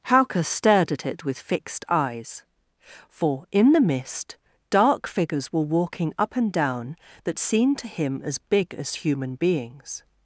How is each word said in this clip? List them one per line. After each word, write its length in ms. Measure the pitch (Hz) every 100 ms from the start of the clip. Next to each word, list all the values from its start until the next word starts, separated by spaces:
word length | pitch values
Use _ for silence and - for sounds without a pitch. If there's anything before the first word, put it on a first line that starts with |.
Hauke 380 | - 254 262 185
stared 460 | 156 - 220 202 170
at 140 | 143
it 180 | 156 170
with 160 | 151 131
fixed 460 | - 175 - - -
eyes, 540 | 170 135 117 113 - _ _ _ _ - - _
for 380 | _ 160 135 -
in 200 | 202 240
the 100 | 320
mist 560 | 202 131 123 - - - _ _ _
dark 340 | 196 247 -
figures 480 | - - 165 147 -
were 80 | 165
walking 520 | 151 165 175 - 160 -
up 180 | -
and 160 | 254 220
down 440 | 175 143 123 139 165 - -
that 120 | - 165
seemed 400 | - 220 254 277
to 100 | 220
him 340 | - 143 131
as 160 | - -
big 340 | _ 202 185
as 220 | - -
human 400 | - 156 139 131
beings. 680 | 127 175 165 117 143 - - _ _